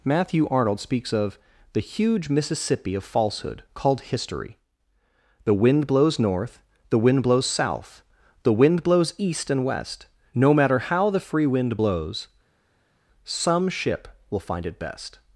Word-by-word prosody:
Matthew 160 +2 +1
Arnold 110 -6 +1
speaks 125 -1 -4
of 105 -2 -1 0.4
"the - - 0
huge 215 - -1
Mississippi 145 - -1
of 95 - -5
falsehood 105 0 -3
called 135 -3 +1
History." - - -7 0.9
The 110 - +4
wind 125 +9 +4
blows 140 +3 +3
north, 95 -6 -2 0.3
the 120 - +3
wind 125 +4 +5
blows 125 +1 +3
south, - - -3 0.4
The 115 - +4
wind 145 +10 +5
blows 175 -1 +3
east 175 -8 -3
and 135 -2 +1
west; 130 - -5 0.3
No 135 +4 +5
matter 135 -3 +4
how 185 +7 +1
the 190 - +1
free 155 -3 -1
wind 125 -4 0
blows, 95 -8 -2 0.9
Some 175 +2 0
ship 175 - -4 0.2
will - - -4
find 85 +1 -7
it 85 - -9
best. - - -11
135 Hz, 150 wpm, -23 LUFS, 115-155 Hz, 0.9 s, wind